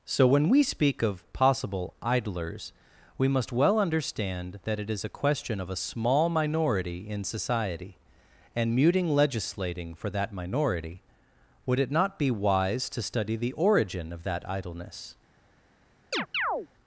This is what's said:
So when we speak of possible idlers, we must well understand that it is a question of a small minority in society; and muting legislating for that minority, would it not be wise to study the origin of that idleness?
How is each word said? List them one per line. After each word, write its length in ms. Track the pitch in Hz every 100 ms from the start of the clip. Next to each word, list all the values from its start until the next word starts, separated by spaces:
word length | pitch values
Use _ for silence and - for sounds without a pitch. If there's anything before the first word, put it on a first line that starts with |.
So 220 | - - 127
when 220 | 139 156
we 140 | 277
speak 380 | 277 - 147 -
of 300 | 110 95 _
possible 600 | - 131 127 107 95 90 _
idlers, 720 | 113 127 107 87 82 90 - _ _ - - -
we 100 | 135
must 240 | 135 -
well 280 | 123 151 220
understand 800 | 185 160 - - 98 92 90 95
that 160 | - 107
it 100 | 104
is 160 | 104
a 40 | 107
question 500 | - 143 147 - 101
of 100 | 95
a 60 |
small 520 | 95 - 117 113 139 170
minority 800 | 165 151 160 156 101 87 87 107
in 160 | 104
society; 720 | 98 110 - 120 104 85 98 - _ _ _ _ -
and 200 | - 117
muting 340 | 120 156 185 175
legislating 840 | 143 143 120 - - 90 85 85
for 160 | 82 104
that 240 | 98 98
minority, 680 | 98 87 120 143 87 80 87 _ _ _ _ _ _ -
would 120 | 127
it 120 | 123
not 260 | 151 190 -
be 140 | 139
wise 580 | 110 101 95 95 120 -
to 140 | -
study 320 | - 120 104
the 180 | 110 123
origin 580 | - 190 196 98 92 80
of 140 | 85
that 240 | 90 87 87
idleness? 680 | 98 90 85 92 - - - _ _ _ _ _ _ _ _ _ 320 196 - 679 339 - _